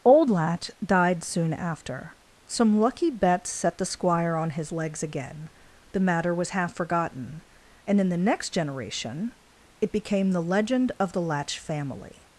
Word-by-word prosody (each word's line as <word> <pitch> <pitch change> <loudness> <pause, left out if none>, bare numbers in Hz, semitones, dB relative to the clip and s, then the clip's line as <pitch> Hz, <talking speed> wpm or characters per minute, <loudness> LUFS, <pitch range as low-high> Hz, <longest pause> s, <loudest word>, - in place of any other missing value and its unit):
Old 270 +2 +9
Latch 170 -4 0
died 180 -3 +4
soon 165 -4 0
after, 160 +1 -7 0.3
some 215 -3 +4
lucky 255 +9 +3
bets 185 - +2
set 170 -2 -1
the 190 - -2
squire 170 -2 +1
on 160 0 -1
his 155 +1 -6
legs 160 -1 -4
again, 155 0 -8 0.4
the 200 - -2
matter 175 -2 +2
was 175 0 -2
half 180 -2 -1
forgotten, 165 -5 -3 0.4
and 200 -1 +4
in 190 - +3
the 180 - 0
next 185 +8 +1
generation 150 - -4 0.5
it 215 - 0
became 200 -2 +1
the 175 -2 +1
legend 215 +9 +1
of 195 -2 0
the 185 - -1
Latch 150 -4 -3
family. 145 -5 -8
175 Hz, 160 wpm, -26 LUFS, 160-195 Hz, 0.5 s, Old